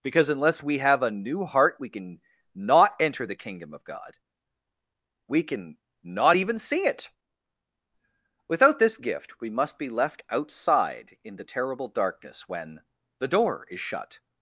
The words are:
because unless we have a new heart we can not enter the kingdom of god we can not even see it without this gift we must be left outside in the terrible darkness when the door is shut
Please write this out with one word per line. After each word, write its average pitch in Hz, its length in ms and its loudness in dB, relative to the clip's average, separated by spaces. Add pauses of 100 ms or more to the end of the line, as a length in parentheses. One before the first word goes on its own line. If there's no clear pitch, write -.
because 139 280 4
unless 151 340 0
we 143 160 0
have 135 240 4
a 117 80 0
new 123 340 -4
heart 143 340 4
we 123 100 -8
can 92 320 -12 (340)
not 147 440 6
enter 147 260 0
the 98 100 -8
kingdom 87 380 -14
of 76 100 -18
god - 340 -16 (1080)
we 156 160 2
can 92 340 -8 (260)
not 110 340 4
even 196 220 -2
see 349 280 -2
it - 240 -4 (1400)
without 165 320 2
this 226 180 2
gift 95 420 -8
we 117 100 -8
must 127 280 -4
be 139 120 -6
left 120 400 -2
outside 110 920 -2
in 101 120 -14
the 98 80 -14
terrible 127 460 -6
darkness 95 600 -6
when 80 340 -10 (380)
the 135 80 -4
door 175 420 0
is 90 100 -12
shut - 400 -10 (220)